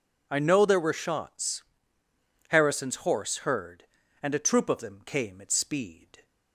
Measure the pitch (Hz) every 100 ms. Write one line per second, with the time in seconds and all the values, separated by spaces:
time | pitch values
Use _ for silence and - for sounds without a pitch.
0 | _ _ _ 143 151 190 202 190 160 147
1 | - 151 - - - - _ _ _ _
2 | _ _ _ _ _ 160 147 135 135 -
3 | 180 120 92 - 156 120 87 87 _ _
4 | _ _ 143 143 - 240 196 131 113 98
5 | - 147 110 92 98 - - 147 101 82
6 | _ - _ _ _